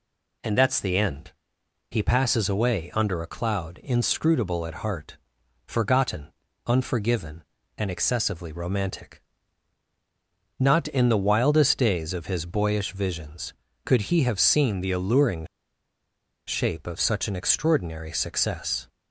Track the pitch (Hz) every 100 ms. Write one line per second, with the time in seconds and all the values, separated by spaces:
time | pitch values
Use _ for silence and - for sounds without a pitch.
0 | _ _ _ _ 113 104 131 - 98 92
1 | 104 69 - _ _ _ _ _ _ 113
2 | - 123 131 120 92 101 123 101 80 110
3 | 107 - - - 113 104 82 87 - 120
4 | - - 156 151 90 87 82 82 110 85
5 | - - _ _ _ _ - 117 107 131
6 | 131 85 71 _ _ _ - 127 127 120
7 | 104 117 80 78 _ _ _ - 101 90
8 | - 120 - 87 85 80 87 98 95 -
9 | - - _ _ _ _ _ _ _ _
10 | _ _ _ _ _ _ 131 160 - 135
11 | 123 110 98 107 135 151 147 - 120 90
12 | 80 90 80 90 85 104 104 107 - 95
13 | 95 85 76 80 - _ _ _ - 123
14 | 101 175 123 104 - 151 135 95 92 92
15 | 92 127 131 82 82 _ _ _ _ _
16 | _ _ _ _ - - 117 82 87 85
17 | - 104 - 95 - - 156 151 87 80
18 | 80 - 87 - 110 85 - - - _
19 | _